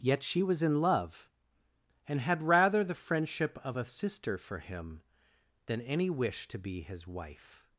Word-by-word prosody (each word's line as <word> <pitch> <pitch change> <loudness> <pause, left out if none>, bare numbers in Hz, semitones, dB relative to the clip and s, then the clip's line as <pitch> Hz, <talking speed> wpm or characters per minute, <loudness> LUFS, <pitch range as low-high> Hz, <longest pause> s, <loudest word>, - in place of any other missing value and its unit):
Yet 135 +2 +2
she 175 +6 +2
was 185 -4 +2
in 150 -2 +3
love; 125 - +1 0.8
and 145 -2 -2
had 175 +4 +1
rather 185 +6 +6
the 180 -3 -4
friendship 155 -1 -2
of 130 -1 -6
a 125 - -2
sister 125 - -3
for - - -9
him 80 -4 -11 0.6
than 115 0 -3
any 155 +9 0
wish 125 - -2
to - - -8
be 95 -1 -8
his 90 -1 -12
wife. 85 -5 -14
135 Hz, 170 wpm, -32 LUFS, -, 0.8 s, rather